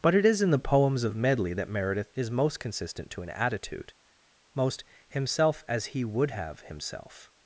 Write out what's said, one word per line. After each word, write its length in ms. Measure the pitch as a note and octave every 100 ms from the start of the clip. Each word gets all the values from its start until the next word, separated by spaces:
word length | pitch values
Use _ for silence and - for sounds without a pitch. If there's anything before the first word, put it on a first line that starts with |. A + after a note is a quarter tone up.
But 140 | E3
it 100 | F#3+
is 160 | G#3 G#3
in 80 | G3
the 100 | C#3
poems 440 | - C#3 C#3 C3+
of 120 | A#2
medley 380 | A2 B2+ B2+ F2+
that 160 | F2+ F#2
Meredith 420 | G#2 F#2+ G2 G2+
is 160 | - A#2
most 280 | A#2+ D3 -
consistent 520 | A#2+ - F2 - -
to 100 | -
an 80 | F2
attitude, 640 | - A#2+ G2+ - - - _ _ _ _ _ _
most 280 | C#3 C3 - - - _
himself 560 | C#3 C3+ - D#3 D3+ -
as 200 | A#2 -
he 160 | C3+
would 280 | A#2 G#2+ C#3+
have 300 | G#2+ D#2+ D2
himself. 680 | - D2+ - - - - - _